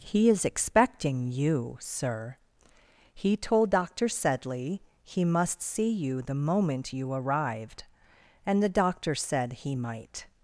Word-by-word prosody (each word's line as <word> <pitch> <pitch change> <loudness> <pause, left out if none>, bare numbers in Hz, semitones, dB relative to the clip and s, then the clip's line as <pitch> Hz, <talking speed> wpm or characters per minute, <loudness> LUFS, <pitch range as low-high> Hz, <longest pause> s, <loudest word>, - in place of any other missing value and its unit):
"He 220 +2 +4
is 210 -5 +4
expecting 150 - +2
you, 140 -2 -1
sir. 120 -1 -5 0.8
He 200 +2 +1
told 220 -2 +3
Doctor 190 +5 +1
Sedley 135 - -2 0.2
he 185 -3 -1
must 170 +1 +2
see 220 +1 0
you 135 - -2
the 135 +2 -6
moment 145 -4 0
you 130 0 -5
arrived, 130 -5 -3 0.6
and 200 +1 +3
the 210 - +4
doctor 180 -5 +1
said 125 -3 -1
he 140 +2 -6
might. 115 -3 -8
150 Hz, 130 wpm, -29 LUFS, 130-200 Hz, 0.8 s, He